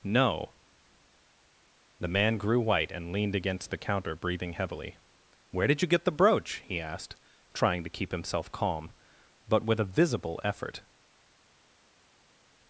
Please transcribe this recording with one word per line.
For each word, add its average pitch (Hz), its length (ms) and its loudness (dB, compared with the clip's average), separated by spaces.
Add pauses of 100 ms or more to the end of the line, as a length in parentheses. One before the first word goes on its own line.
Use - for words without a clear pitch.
"No." 104 500 2 (1500)
The 85 80 -4
man 104 320 4
grew 110 200 2
white 95 320 2
and 85 200 -6
leaned 101 240 0
against 92 340 -2
the 90 80 -4
counter, 95 380 -2
breathing 90 380 -4
heavily. 80 440 -6 (540)
"Where 92 160 2
did 143 160 2
you 170 60 0
get 165 180 2
the 175 60 2
brooch?" 170 520 2
he 85 160 -6
asked, - 360 -8 (360)
trying 90 320 0
to 82 100 -10
keep - 160 -6
himself 85 400 -4
calm, 80 420 -4 (540)
but 104 180 4
with 110 140 2
a 101 120 0
visible 110 520 0
effort. - 420 -4 (1900)